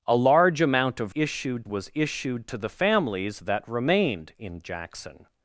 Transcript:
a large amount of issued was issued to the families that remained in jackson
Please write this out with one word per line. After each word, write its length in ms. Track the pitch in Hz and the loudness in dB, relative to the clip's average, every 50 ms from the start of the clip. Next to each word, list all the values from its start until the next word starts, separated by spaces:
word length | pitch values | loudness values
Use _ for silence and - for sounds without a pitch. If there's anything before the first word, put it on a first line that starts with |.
| _ | _
a 80 | - 117 | 2 2
large 460 | 120 123 131 143 165 175 185 165 143 | 4 6 6 8 8 6 6 4 4
amount 380 | 165 143 131 127 131 131 123 - | 2 4 4 4 2 0 0 -2
of 160 | 117 98 - | -6 -4 -2
issued 540 | 143 151 147 - - - 139 123 117 113 | -2 -2 -2 -2 -6 -4 -4 -4 -4 -6
was 240 | 101 101 98 95 - - | -4 -4 -4 -4 -4 -4
issued 540 | 151 156 143 - - - 135 123 120 113 | -2 -2 -2 -4 -6 -6 -6 -6 -6 -6
to 100 | - - | -8 -8
the 120 | 107 104 107 | -6 -6 -8
families 720 | - - 180 202 220 214 165 117 101 92 95 104 101 - | -2 0 2 2 2 2 0 0 -4 -4 -4 -6 -8 -8
that 280 | 87 101 101 104 - | -4 -4 -4 -4 -4
remained 640 | - 113 120 123 147 180 202 202 147 104 82 78 - _ | -4 -4 -2 0 2 2 2 2 0 -2 -4 -10 -16 _
in 220 | _ 113 95 87 85 | _ -12 -12 -12 -12
jackson 640 | - - 90 85 82 - - - - 87 - - - _ _ _ | -10 -10 -10 -10 -10 -12 -14 -16 -16 -16 -18 -18 -20 _ _ _